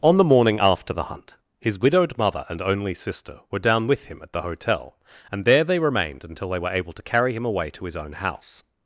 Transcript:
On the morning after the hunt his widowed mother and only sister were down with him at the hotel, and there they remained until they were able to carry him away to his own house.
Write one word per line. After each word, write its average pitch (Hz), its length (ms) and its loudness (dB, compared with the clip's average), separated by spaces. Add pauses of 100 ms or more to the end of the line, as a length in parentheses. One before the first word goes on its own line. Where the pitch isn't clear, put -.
On 170 140 8
the 190 60 6
morning 120 360 6
after 98 340 2
the - 180 -6
hunt - 240 -16 (240)
his 104 180 -2
widowed 151 400 2
mother 98 320 -2
and 85 100 -8
only 98 360 -2
sister - 460 -10 (100)
were 98 80 -4
down 113 260 2
with 135 200 -2
him 87 180 -16
at - 80 -20
the 85 100 -4
hotel, 82 560 -4 (340)
and 98 140 -6
there 131 180 6
they 175 140 0
remained 104 480 -2
until 82 240 -10
they 92 80 -2
were 90 160 -4
able 90 180 -2
to - 120 -16
carry 120 320 0
him 117 100 -6
away 92 240 -2
to - 160 -14
his 85 100 -8
own 76 180 -10
house. - 500 -8 (220)